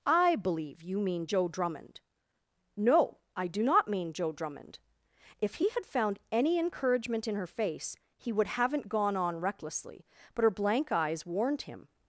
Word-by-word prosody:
"I 345 +3 +6
believe 165 - -3
you 185 +4 -4
mean 180 -5 -1
Joe 180 0 +1
Drummond." 175 -1 -5 0.8
"No; 250 +10 +5 0.2
I 185 -1 -2
do 205 +5 -3
not 310 - +5
mean 175 -5 -2
Joe 165 -1 -2
Drummond." 150 -1 -9 0.6
If 210 -1 -1
he 390 +6 +2
had 480 -4 -4
found 215 -6 0
any 295 +10 +3
encouragement 250 -9 0
in 210 - -1
her 195 -3 -3
face, 195 -8 -4 0.2
he 235 - -5
would 215 -1 +2
haven't 245 0 0
gone 205 -2 +1
on 175 -2 -1
recklessly; 185 -5 -5 0.3
but 230 - -2
her 225 - +9
blank 215 +9 0
eyes 160 -1 0
warned 230 +11 -1
him. - - -15
205 Hz, 170 wpm, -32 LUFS, 175-250 Hz, 0.8 s, her